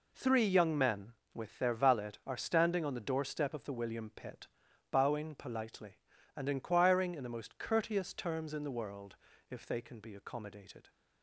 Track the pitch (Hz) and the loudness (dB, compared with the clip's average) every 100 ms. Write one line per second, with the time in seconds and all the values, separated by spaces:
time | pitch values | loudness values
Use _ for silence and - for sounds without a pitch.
0 | _ - 262 262 214 185 165 151 131 101 | _ -2 4 4 6 4 4 4 4 2
1 | 104 _ _ 120 107 - 123 113 135 117 | -6 _ _ -8 -8 -2 -2 4 6 6
2 | 104 - - 123 - 170 170 175 151 123 | 0 -8 -8 -6 2 4 4 2 -2 -2
3 | 110 131 143 - 143 147 - 120 117 113 | 0 0 0 -2 -2 -2 -6 -4 -2 -4
4 | 110 - 113 - - _ _ _ _ 135 | -8 -10 -12 -12 -20 _ _ _ _ 2
5 | 139 147 156 151 135 113 113 - 104 - | 4 0 -4 -8 -6 -6 -6 -10 -14 -16
6 | _ _ _ - 135 139 - 175 180 185 | _ _ _ -4 -2 -2 2 6 6 6
7 | 185 170 123 117 - - - 220 - 208 | 2 -4 -6 -6 -8 -12 0 0 0 -4
8 | 185 - 180 160 160 151 147 120 107 101 | -4 -6 -4 -4 -4 -4 -4 -4 -4 -8
9 | 101 - _ _ _ 120 - 117 113 117 | -14 -18 _ _ _ -12 -4 -6 -6 -14
10 | 113 101 - 120 107 104 98 - - _ | -12 -12 -10 -8 -8 -12 -16 -18 -20 _
11 | _ _ | _ _